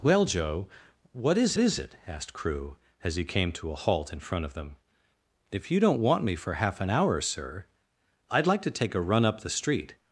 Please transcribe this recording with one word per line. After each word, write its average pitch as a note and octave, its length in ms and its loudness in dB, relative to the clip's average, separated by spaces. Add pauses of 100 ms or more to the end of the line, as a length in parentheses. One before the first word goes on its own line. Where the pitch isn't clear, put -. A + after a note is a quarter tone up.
"Well, F#3+ 220 6
Joe, E2 420 -2 (440)
what C3 260 0
is A#3+ 220 2
is A3 180 2
it?" - 200 -10 (100)
asked D2+ 260 -10
Crewe, C#2+ 440 -4 (260)
as E2+ 140 -2
he F2 80 -2
came F2+ 280 0
to D#2+ 200 -8
a D2 80 -10
halt E2 320 0
in D2+ 80 -10
front E2+ 240 -4
of C#2+ 80 -10
them. D2 240 -12 (760)
"If - 180 -6
you F#3 120 2
don't F3 180 4
want A#2 240 4
me F#2 140 0
for F2 160 -6
half F#2+ 260 -2
an F#2+ 100 -2
hour, A#2 320 2
sir, D2 440 -8 (640)
I'd D3+ 160 2
like G3+ 140 2
to D3+ 100 -2
take A#2 240 -2
a F#2+ 60 2
run G#2+ 240 4
up G#2+ 160 2
the - 80 -10
street. - 460 -2 (160)